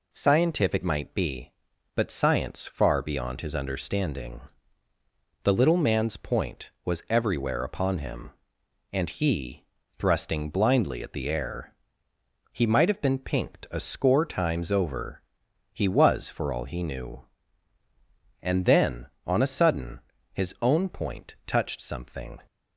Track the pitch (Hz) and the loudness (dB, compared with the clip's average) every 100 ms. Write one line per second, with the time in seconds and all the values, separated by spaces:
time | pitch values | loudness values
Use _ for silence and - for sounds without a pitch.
0 | _ - 143 156 170 - 98 98 90 76 | _ -2 4 4 2 2 0 2 0 -2
1 | 71 - 82 65 60 _ _ _ _ - | -2 -2 -2 -4 -12 _ _ _ _ -4
2 | 104 - 151 139 62 - - - 98 71 | -2 2 2 2 0 -4 -6 2 4 4
3 | 71 71 62 64 78 71 67 67 - 101 | 0 -4 -4 -4 -4 -4 -4 -4 -2 -2
4 | 90 65 58 58 - _ _ _ _ _ | -2 -4 -8 -12 -16 _ _ _ _ _
5 | _ _ _ _ - 98 135 180 135 110 | _ _ _ _ 2 4 4 4 2 2
6 | 110 - - 117 65 - - _ - 85 | 0 -4 -2 0 -2 -6 -16 _ -2 -2
7 | - 117 117 78 67 62 64 - 92 90 | 0 0 2 -2 -2 -2 -4 -2 -2 -2
8 | 67 58 57 _ _ _ _ _ _ 98 | -4 -8 -14 _ _ _ _ _ _ -4
9 | 85 - 151 87 64 64 _ _ _ _ | -4 0 0 0 -4 -12 _ _ _ _
10 | 95 82 - 78 76 90 110 135 80 62 | 2 2 0 -4 -2 0 2 2 0 -4
11 | 57 71 67 78 62 57 - _ _ _ | -6 -6 -4 -2 -4 -8 -14 _ _ _
12 | _ _ _ _ _ - 113 113 180 196 | _ _ _ _ _ -2 2 4 2 2
13 | 131 135 - 135 67 - - 82 - - | 0 0 -2 -2 -4 -10 -8 -4 -2 2
14 | 131 135 160 - 85 85 85 101 85 64 | 4 4 2 -2 0 0 0 0 0 -4
15 | 55 - _ _ _ _ _ - 101 107 | -8 -12 _ _ _ _ _ -2 0 4
16 | 151 60 - - 73 60 62 85 85 65 | 4 4 -6 -4 -4 -2 -4 -4 -4 -4
17 | 62 60 - _ _ _ _ _ _ _ | -8 -12 -20 _ _ _ _ _ _ _
18 | _ _ _ _ 90 92 92 160 95 60 | _ _ _ _ 0 2 4 4 4 -2
19 | 65 _ - 92 135 - 170 87 60 - | -14 _ -2 0 0 4 2 2 -8 -12
20 | _ _ _ - 92 - 120 156 190 - | _ _ _ -4 -4 0 2 2 0 -4
21 | 73 55 - - - 120 - - - 65 | -6 -6 -14 -18 -2 -2 -2 -6 -6 -6
22 | 62 - 57 52 - _ _ | -8 -10 -10 -14 -18 _ _